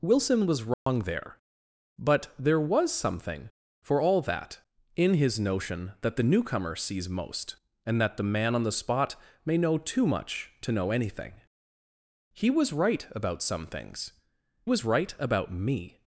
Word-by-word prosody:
Wilson 240 +1 +5
was 150 -8 +1
wrong 125 +2 -1
there; 100 - -5 0.6
but 145 -1 +2
there 155 +4 +4
was 310 - +3
something, 330 0 -3 0.3
for 145 0 +2
all 180 +1 +4
that, - - -5 0.4
in 180 +3 +5
his 135 - +3
notion 95 -2 -3
that 115 - -1
the 125 -2 +3
newcomer 100 - +2
sees 95 0 -4
most, 90 -1 -6 0.3
and 115 0 +1
that 110 - +1
the 100 - -2
man 105 +3 +1
on 120 - +2
the 110 - 0
spot - - 0 0.3
may 160 +1 +2
know 160 -2 +3
too 235 +10 +1
much - - -3
to - - -3
know 95 -5 0
anything. 110 -3 -2 1.0
He 220 - +2
was 295 +1 +3
right 175 +9 +1
about - - -3
some - - -2
things. - - -9 0.5
Was 245 -2 +2
right 155 - +2
about 125 -9 0
me." 95 +2 -4
130 Hz, 160 wpm, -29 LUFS, 105-175 Hz, 1.0 s, Wilson